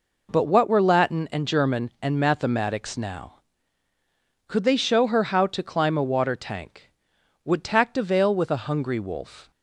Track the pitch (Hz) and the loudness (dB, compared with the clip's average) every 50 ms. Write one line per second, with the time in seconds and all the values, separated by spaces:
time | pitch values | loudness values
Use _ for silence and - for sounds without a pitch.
0 | _ _ _ _ _ - - 160 - 143 175 233 233 - 220 214 190 185 175 175 | _ _ _ _ _ -2 0 0 2 4 4 2 4 4 2 2 4 4 4 4
1 | 175 - 165 160 160 - - 151 151 127 160 151 139 135 127 117 117 117 _ _ | 4 2 0 -4 -6 -4 -4 -4 -4 0 2 2 2 2 0 -2 -4 -6 _ _
2 | - 139 147 143 143 147 151 - - 123 120 117 107 104 107 107 - - - 123 | -4 -2 0 2 2 0 0 0 0 -2 0 0 -2 -2 -4 -6 -8 -8 -8 -8
3 | 113 98 92 85 - - _ _ _ _ _ _ _ _ _ _ _ _ _ _ | -8 -8 -8 -10 -14 -16 _ _ _ _ _ _ _ _ _ _ _ _ _ _
4 | _ _ _ _ _ _ _ _ _ _ - 214 185 254 277 247 - - 233 226 | _ _ _ _ _ _ _ _ _ _ -4 0 2 2 2 2 0 2 2 2
5 | 254 226 220 226 208 - 196 185 190 190 - - 175 - - 170 156 156 156 151 | 2 2 2 0 0 2 2 0 0 0 -2 -8 -10 -4 -2 0 0 2 2 0
6 | 139 131 131 131 127 131 123 117 - - 110 90 80 - _ - _ _ _ _ | -2 0 0 0 0 -2 -4 -6 -8 -10 -8 -10 -10 -14 _ -20 _ _ _ _
7 | _ _ _ _ _ _ _ _ _ 147 175 160 - - 208 220 240 233 _ 262 | _ _ _ _ _ _ _ _ _ -2 -2 -2 -2 0 2 2 2 2 _ -6
8 | 220 175 190 185 196 202 208 185 170 - 156 123 - 147 147 151 135 127 127 113 | -2 0 2 2 2 2 2 0 0 -2 -2 -4 -2 -4 -4 -4 -2 -2 -4 -4
9 | 101 95 87 71 65 - - - - _ _ _ | -4 -6 -8 -8 -8 -12 -18 -20 -20 _ _ _